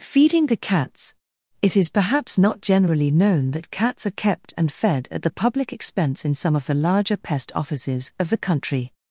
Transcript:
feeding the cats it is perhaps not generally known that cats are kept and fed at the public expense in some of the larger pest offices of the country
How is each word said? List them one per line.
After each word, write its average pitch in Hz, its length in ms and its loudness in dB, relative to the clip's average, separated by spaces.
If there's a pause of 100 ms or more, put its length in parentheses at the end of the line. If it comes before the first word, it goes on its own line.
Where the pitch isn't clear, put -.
feeding 311 460 4
the 226 100 2
cats - 560 -2 (480)
it 202 160 2
is 180 120 4
perhaps 220 480 0
not 196 220 2
generally 165 520 2
known 156 400 2
that 160 180 -8
cats - 380 -4
are 190 40 -2
kept - 460 -4
and 160 140 0
fed 143 400 -2
at 165 100 -8
the 165 80 -2
public 240 420 -4
expense 156 540 -2
in 147 80 0
some 151 220 0
of 143 100 -4
the 147 80 -2
larger 185 420 0
pest - 380 -4
offices 135 640 -4
of 165 120 -2
the 220 60 0
country 135 540 -4 (180)